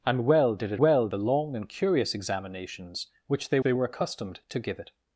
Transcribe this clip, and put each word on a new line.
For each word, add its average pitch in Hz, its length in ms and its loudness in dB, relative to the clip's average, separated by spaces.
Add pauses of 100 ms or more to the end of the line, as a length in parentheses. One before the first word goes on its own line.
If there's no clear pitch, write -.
And 123 220 0
well 135 300 6
did 98 160 -4
it 104 100 0
well 135 300 4
the 98 100 -2
long 135 400 0
and 101 100 -8
curious 175 460 0
examinations 92 920 -8 (200)
which - 220 -4
they 139 120 4
they 127 100 2
were 123 140 2
accustomed - 640 -6
to 127 100 -2
give 101 180 -6
it. - 120 -14 (240)